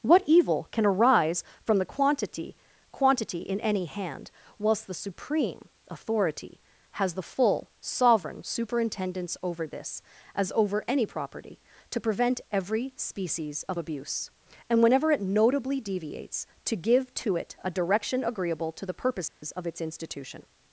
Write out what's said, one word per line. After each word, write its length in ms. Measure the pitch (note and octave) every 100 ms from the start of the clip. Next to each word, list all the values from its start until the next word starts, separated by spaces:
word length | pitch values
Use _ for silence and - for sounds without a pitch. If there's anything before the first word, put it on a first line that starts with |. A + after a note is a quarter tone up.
What 200 | A3 A3+
evil 420 | B3 E4 A3 D3+ D3+
can 140 | -
arise 580 | G#3 F#3 A#3+ A3 D#3 F3+ - -
from 140 | - G3+
the 80 |
quantity 680 | F#3 - C#4 D4 F#3 - C#3+ - _ _ _
quantity 500 | - C4 C4+ - E3+
in 180 | - F#3+
any 240 | A3 G#3
hand, 460 | E3+ G3+ F3+ C3+ - _ - _
whilst 260 | G#3 A3
the 80 | -
supreme 760 | F3+ G3+ - - D#4 G#3+ - - _ _
authority 720 | D#3 - A3 F3+ - - - _ _ _
has 200 | - F#3+
the 80 | E3+
full, 480 | - - A#3+ E3 - _
sovereign 640 | - - B3 A3+ D#3 C3+
superintendence 920 | - - A#3 A#3+ A#3 - F#3 F#3 F3 -
over 240 | F#3 E3+
this, 360 | D#3+ C#3 - - _ - -
as 160 | - F#3+
over 280 | A3+ G#3 G#3 -
any 160 | C#4
property, 520 | G#3+ D#3+ C#3+ - - - _ - _
to 120 | A#3
prevent 400 | A3 G3+ B3 B3 -
every 400 | G3 F3+ A3 C4 -
species 680 | - - F3+ - D3+ C#3+ -
of 100 | F3
abuse, 540 | D#3+ D3 - - - _ _ - _
and 120 | A#3
whenever 300 | A3+ B3+ D#4
it 100 | C#4+
notably 580 | F#3+ G3+ A3 C#4 B3 C#4
deviates, 680 | G3+ F#3 D#3 - - - - _
to 100 | -
give 380 | G3+ F3+ A#3+ -
to 220 | - G#3+
it 220 | F3 - -
a 80 | F#3
direction 520 | F3 E3+ G#3+ - C4
agreeable 480 | A#3+ G#3+ F3 D#3+ D#3+
to 160 | - F3+
the 60 |
purposes 580 | F3 - - E3 _ D#3
of 160 | - E3+
its 140 | -
institution? 640 | D#3+ - D#3+ D3+ C3+ - - _ _